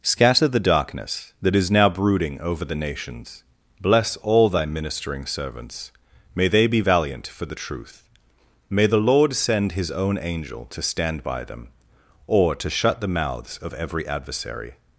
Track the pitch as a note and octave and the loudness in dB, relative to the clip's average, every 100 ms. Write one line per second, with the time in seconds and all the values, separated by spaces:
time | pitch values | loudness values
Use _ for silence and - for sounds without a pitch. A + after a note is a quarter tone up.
0 | - - A#2+ B2+ D3+ B2 F#2 D#2 C#2+ - | -4 4 4 6 2 2 4 2 0 -10
1 | G#1 - - _ F#2+ G2 F2+ G#2 G#2 F2+ | -10 -12 -14 _ 2 2 4 6 4 4
2 | G2+ G2 D#2 C#2 F2 D#2+ D#2 D2+ D2+ C#2 | 2 2 0 -4 -6 -6 -4 -4 -6 -8
3 | - A#1 A#1 - _ _ _ _ F#2 A2+ | -10 -14 -16 -20 _ _ _ _ 2 2
4 | A2 - G#2+ A2+ A2 F2 D2+ D#2 D#2 - | 2 -6 2 4 6 2 -2 -4 -6 -8
5 | - C#2 C#2 - C#2 A#1 A#1+ - - _ | -8 -8 -8 -8 -8 -10 -14 -16 -18 _
6 | _ _ _ - F#2 G#2+ A2+ A2+ F#2+ F2+ | _ _ _ -2 2 4 4 2 4 2
7 | D2 B1 - - D#2 - - C2 - - | 2 -8 -14 -12 -10 -10 -10 -10 -12 -20
8 | _ _ _ _ _ _ _ G2 G#2+ G#2+ | _ _ _ _ _ _ _ 2 4 4
9 | A2 C#3 D3+ C3 - G#2+ G2+ F2+ E2 E2 | 4 6 4 2 0 0 0 -2 -4 -2
10 | F#2+ G2+ E2+ E2 C#2+ A#1 A#1+ - - - | -2 -2 -2 -6 -6 -10 -12 -8 -6 -2
11 | E2 D#2+ C2 B1 A#1 A1+ A#1+ _ _ _ | -2 -4 -6 -6 -8 -12 -14 _ _ _
12 | _ _ - A2 F2 D2 F#2 - G#2+ - | _ _ 2 4 4 2 -4 0 0 0
13 | G2+ F2 D2 B1 - - E2+ C2 D#2+ D#2+ | -2 -2 -2 -6 -12 -12 -10 -8 -6 -4
14 | - D2 C#2 - - A#1 A1+ - _ | -4 -6 -8 -10 -10 -10 -12 -16 _